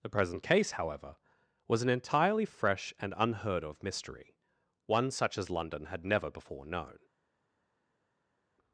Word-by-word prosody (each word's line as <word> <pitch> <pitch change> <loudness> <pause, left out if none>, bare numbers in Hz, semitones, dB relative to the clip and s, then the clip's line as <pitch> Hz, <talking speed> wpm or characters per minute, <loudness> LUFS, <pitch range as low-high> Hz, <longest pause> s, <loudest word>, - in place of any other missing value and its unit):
The - - -9
present 95 -3 0
case, 195 +5 +5
however, 75 -3 -6 0.5
was 115 0 +3
an 125 - +2
entirely 150 - +4
fresh 100 - 0
and 100 -1 -5
unheard 110 -4 +1
of 75 -1 -11
mystery, - - -7 0.5
one 120 +4 +3
such 130 - 0
as 100 -4 -3
London 80 -4 -4
had 90 +2 -9
never 105 +1 +2
before 70 - -13
known. 80 -1 -7
100 Hz, 135 wpm, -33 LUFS, 85-125 Hz, 0.5 s, case